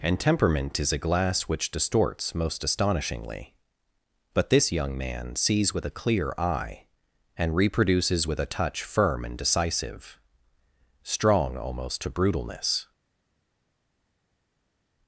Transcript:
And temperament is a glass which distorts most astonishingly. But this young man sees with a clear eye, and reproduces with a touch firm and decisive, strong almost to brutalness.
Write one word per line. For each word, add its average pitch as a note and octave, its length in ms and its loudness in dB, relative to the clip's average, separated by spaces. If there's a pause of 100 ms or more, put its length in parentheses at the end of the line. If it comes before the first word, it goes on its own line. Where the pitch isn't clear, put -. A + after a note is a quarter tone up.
And F2+ 180 0
temperament E2 600 2
is D2+ 120 0
a D#2 60 0
glass F2 460 0
which - 260 -2
distorts - 640 0
most E2 300 -2
astonishingly. C2 880 -2 (800)
But - 180 2
this C#3 220 4
young C#2 240 -2
man B1 400 -6
sees G#2+ 380 2
with E2+ 120 -2
a - 60 -4
clear G2 480 0
eye, C2+ 460 -2 (520)
and E2 180 0
reproduces F#2 720 2
with D#2 160 -2
a D2 60 -2
touch - 360 -4
firm D2 420 0
and A#1+ 140 -8
decisive, - 800 -4 (840)
strong E2+ 540 2
almost B1+ 460 -6
to - 80 -4
brutalness. D2+ 760 0 (2250)